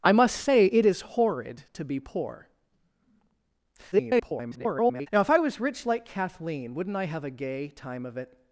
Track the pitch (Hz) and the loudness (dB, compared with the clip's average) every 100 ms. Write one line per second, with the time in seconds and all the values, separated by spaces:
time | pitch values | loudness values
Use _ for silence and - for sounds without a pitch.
0 | 180 214 247 - - 262 190 226 214 175 | 6 6 4 2 2 6 6 6 4 2
1 | - - 226 139 107 120 _ - 147 135 | -6 0 0 0 -8 -14 _ -12 -6 -6
2 | 139 185 120 - _ _ _ _ _ _ | -6 -8 -8 -10 _ _ _ _ _ _
3 | _ _ _ _ _ _ _ _ - 196 | _ _ _ _ _ _ _ _ 0 0
4 | 233 247 - 139 120 120 214 170 240 247 | 2 0 0 -8 -8 -6 -4 0 0 0
5 | 143 208 202 330 302 - 254 254 233 233 | 0 0 4 2 2 -2 -6 -4 -4 -4
6 | 233 190 185 - 165 151 120 131 185 196 | -4 -6 -6 -6 -8 -8 -8 -8 -6 -4
7 | 185 160 143 127 135 135 143 - 139 127 | -6 -6 -8 -8 -8 -6 -8 -12 -12 -10
8 | 127 120 127 _ _ | -10 -10 -12 _ _